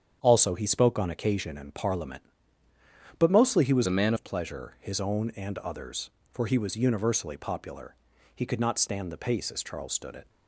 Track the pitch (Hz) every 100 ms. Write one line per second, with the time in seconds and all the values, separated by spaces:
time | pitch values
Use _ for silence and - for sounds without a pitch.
0 | _ _ 127 120 101 92 104 - 123 117
1 | 90 80 110 101 85 73 71 - 101 92
2 | 71 67 _ _ _ _ _ _ _ -
3 | - - 165 196 254 190 131 131 104 95
4 | 107 113 - 95 82 69 60 - - 98
5 | 98 107 110 - 98 98 87 76 65 -
6 | - _ _ - 110 127 101 104 127 110
7 | 113 113 80 71 - 90 - 67 62 _
8 | _ _ _ - 127 110 117 - - 101
9 | 90 80 - 113 - - - 80 69 -
10 | 65 64 - _